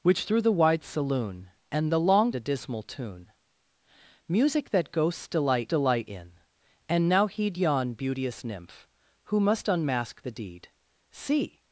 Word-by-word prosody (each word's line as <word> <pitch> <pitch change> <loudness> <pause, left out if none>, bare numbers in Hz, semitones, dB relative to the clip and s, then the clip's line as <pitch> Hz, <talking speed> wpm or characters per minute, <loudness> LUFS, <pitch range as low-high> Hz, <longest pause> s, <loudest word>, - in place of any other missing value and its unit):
which 180 0 +4
through 220 +2 +2
the 225 0 +4
wide 160 -4 +4
saloon 120 -11 -4 0.2
And 155 +2 -1
the 165 - +4
long 200 +7 +5
a - - -3
dismal 120 -3 -5
tune, 95 -10 -11 1.0
Music 280 - +2
that 180 -7 +1
ghosts 165 +1 -1
delight 130 -8 0
delight 125 -5 +1
in; 90 -3 -13 0.6
and 170 0 +3
now 190 +4 +5
heed 210 -2 -3
Yon 140 -9 +1
beauteous 130 0 -4
nymph, 100 -7 -11 0.4
who 210 - +1
must 210 +1 +1
unmask 140 - -1
the 125 - -7
deed; 95 -7 -12 0.4
See! 290 +1 -2
150 Hz, 150 wpm, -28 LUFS, 120-185 Hz, 1.0 s, long